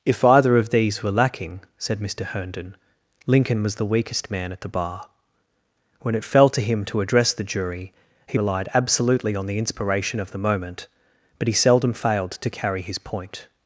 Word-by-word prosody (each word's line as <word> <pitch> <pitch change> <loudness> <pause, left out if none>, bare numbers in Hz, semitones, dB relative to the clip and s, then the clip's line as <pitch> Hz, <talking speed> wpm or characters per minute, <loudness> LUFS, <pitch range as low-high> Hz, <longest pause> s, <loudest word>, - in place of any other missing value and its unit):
"If 130 - 0
either 125 -1 +8
of 115 0 +1
these 110 -3 +1
were 105 - -1
lacking," 100 -6 -1 0.2
said 110 -2 -4
Mister 100 0 -6
Herndon, 90 -1 -9 0.5
"Lincoln 125 -3 +3
was 105 -1 -2
the 110 - -3
weakest 115 +4 -2
man 90 -2 -5
at 90 - -13
the - - -11
bar. 90 -1 -5 0.9
When 115 - -3
it 110 - -3
fell 140 +3 +7
to - - -2
him 110 -2 -2
to 110 0 -2
address 115 +4 +3
the 105 - -6
jury 95 -2 -6 0.3
he - - -2
relied 95 -2 -2
absolutely 125 -3 +2
on 95 0 -5
the 100 +1 -4
inspiration 100 -1 -2
of 95 - -8
the 100 - -9
moment, 95 -4 -3 0.5
but 120 - -2
he - - +1
seldom 125 +2 +5
failed 105 -5 -2
to - - -6
carry 95 -2 -4
his 90 - -6
point." - - -11
105 Hz, 190 wpm, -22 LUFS, 95-120 Hz, 0.9 s, either